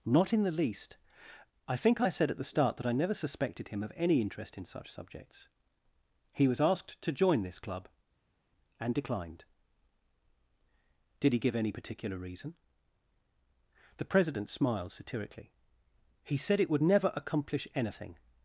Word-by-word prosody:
"Not 165 Hz, -, +5 dB
in 215 Hz, -2 st, +5 dB
the 190 Hz, -, +1 dB
least. 155 Hz, -, -3 dB, 0.7 s
I 125 Hz, -, -1 dB
think 230 Hz, -, +4 dB
I 250 Hz, -, +5 dB
said 160 Hz, -4 st, +1 dB
at -, -, -6 dB
the 135 Hz, -, -5 dB
start 140 Hz, -4 st, +1 dB
that 125 Hz, -, -4 dB
I -, -, +2 dB
never 155 Hz, -, +1 dB
suspected 140 Hz, -7 st, -4 dB
him 105 Hz, -1 st, -5 dB
of 105 Hz, -, -8 dB
any 170 Hz, 0 st, +4 dB
interest 100 Hz, -4 st, -5 dB
in -, -, -10 dB
such -, -, -12 dB
subjects. -, -, -15 dB, 0.9 s
He 140 Hz, -, +5 dB
was 125 Hz, +2 st, +1 dB
asked 175 Hz, +4 st, +1 dB
to 165 Hz, -, -1 dB
join 160 Hz, -, +3 dB
this 90 Hz, -1 st, -9 dB
Club, 90 Hz, +1 st, -8 dB, 0.9 s
and 120 Hz, +1 st, -1 dB
declined." 85 Hz, -, -5 dB, 1.8 s
"Did 140 Hz, -3 st, +4 dB
he -, -, +4 dB
give 120 Hz, 0 st, 0 dB
any 110 Hz, -2 st, 0 dB
particular 105 Hz, -2 st, -8 dB
reason?" 90 Hz, -, -10 dB, 1.4 s
The -, -, -5 dB
President 155 Hz, -, +2 dB
smiled 110 Hz, -10 st, -1 dB
satirically. -, -, -9 dB, 0.7 s
"He 140 Hz, -, -2 dB
said 205 Hz, +8 st, +2 dB
it -, -, +3 dB
would 150 Hz, 0 st, +3 dB
never 190 Hz, +3 st, +5 dB
accomplish 145 Hz, -1 st, -2 dB
anything." 115 Hz, -7 st, -5 dB
140 Hz, 155 wpm, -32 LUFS, 110-165 Hz, 1.8 s, Not